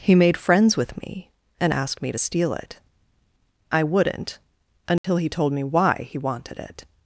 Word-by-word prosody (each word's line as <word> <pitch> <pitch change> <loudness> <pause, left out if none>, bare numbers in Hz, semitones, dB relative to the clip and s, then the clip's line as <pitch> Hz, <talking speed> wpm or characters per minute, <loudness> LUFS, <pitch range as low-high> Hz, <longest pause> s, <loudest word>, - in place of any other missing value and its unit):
He 190 - +7
made 175 -1 +6
friends 210 +5 +5
with 120 - -4
me, 185 0 -13 0.3
and 175 -2 +2
asked 135 -3 -2
me - - -5
to 110 - -5
steal 170 +5 0
it. - - -11 0.9
I 160 0 +3
wouldn't, 175 +4 -1 0.5
until 175 +1 0
he 160 -2 -1
told 145 -4 -1
me 140 -1 -3
why 170 +6 +1
he 145 - -7
wanted 135 -3 -7
it. - - -14
170 Hz, 180 wpm, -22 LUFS, 140-180 Hz, 0.9 s, He